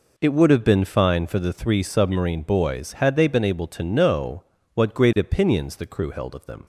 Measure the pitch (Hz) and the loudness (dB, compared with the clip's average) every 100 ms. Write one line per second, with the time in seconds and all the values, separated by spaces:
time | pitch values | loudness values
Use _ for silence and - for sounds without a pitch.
0 | _ _ 151 143 165 135 113 98 95 110 | _ _ 0 4 4 4 4 2 2 2
1 | 92 87 85 101 87 - 117 104 90 - | 2 2 -2 -4 -4 -4 -2 -2 0 0
2 | 95 92 87 82 76 98 78 65 78 - | 0 0 -2 -4 -2 0 0 -4 -10 -2
3 | 135 139 160 127 104 85 82 - 85 117 | -2 2 0 0 -2 -2 -6 -6 -4 0
4 | 175 80 64 78 _ _ _ - 113 - | 0 0 -4 -10 _ _ _ -2 -2 4
5 | 123 107 90 - 196 95 69 - 85 - | 2 4 0 0 2 0 -2 -10 -12 -6
6 | 78 - 62 69 - 57 | -6 -6 -10 -12 -16 -16